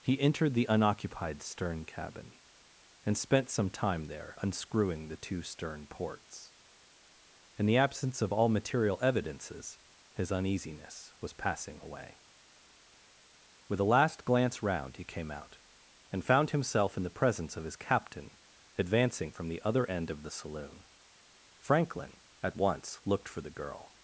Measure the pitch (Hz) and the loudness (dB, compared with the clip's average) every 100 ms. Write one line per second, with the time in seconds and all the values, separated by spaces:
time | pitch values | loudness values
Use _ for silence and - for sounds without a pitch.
0 | - 131 139 147 156 120 120 107 107 101 | 2 4 4 4 2 4 4 6 6 4
1 | - - 85 73 - - 87 80 78 - | -4 -4 -6 -6 -10 -4 -4 -4 -6 -8
2 | 82 - - - - - - - - - | -10 -10 -16 -20 -20 -20 -20 -20 -20 -6
3 | 107 107 - 135 127 - 98 - 104 85 | -2 -2 2 2 2 -2 -2 0 0 0
4 | 76 76 78 - 101 - - 110 98 80 | -4 -8 -10 -4 -4 -4 -2 2 2 0
5 | 78 80 - 90 80 - 82 76 73 - | -6 -10 -6 -6 -6 -8 -8 -8 -12 -8
6 | 87 - - - - - - - - _ | -8 -8 -16 -18 -18 -20 -20 -20 -20 _
7 | - - - - - - 107 120 135 - | -20 -20 -20 -20 -20 0 4 6 4 0
8 | 131 127 101 104 113 107 - 123 107 95 | -4 0 0 4 4 4 0 2 2 4
9 | 127 120 - 69 - - - - - - | 2 2 -2 -10 -12 -12 -14 -16 -20 -20
10 | - - 90 92 95 95 78 76 76 - | -12 -4 -2 0 0 0 -4 -12 -14 -18
11 | - - 82 - 98 80 - 76 - 71 | -18 -12 -12 -4 -4 -4 -8 -12 -14 -14
12 | - - - - - - - - - - | -14 -20 -20 -20 -20 -20 -20 -20 -20 -20
13 | - - - - - - - 98 101 123 | -20 -20 -20 -20 -20 -20 -4 2 6 6
14 | 156 - - 123 123 - 104 87 67 - | 4 0 2 4 4 2 0 0 -4 -10
15 | 90 - 78 73 - - - - - - | -10 -8 -6 -8 -12 -20 -20 -20 -20 -20
16 | - 98 - 131 151 147 127 110 98 - | -8 -6 4 4 4 0 2 2 2 0
17 | 90 - 127 104 80 - 80 - - 123 | -6 2 2 2 -6 -8 -10 -10 0 0
18 | - - 69 - - - - - 90 110 | 0 -14 -14 -20 -20 -20 -8 -4 2 4
19 | 123 - 78 - 82 82 107 123 120 90 | 4 0 -8 -6 -6 -2 0 0 0 -2
20 | 82 76 73 - - 76 71 - - - | -2 -6 -8 -10 -10 -10 -10 -16 -20 -20
21 | - - - - - - - 147 165 - | -20 -20 -20 -20 -20 -20 2 4 4 -4
22 | 73 - - - 95 87 98 73 - - | -12 -16 -20 -4 -4 2 2 2 -6 -8
23 | 98 98 - - 71 76 71 - - - | 0 0 0 -10 -10 -10 -10 -10 -16 -20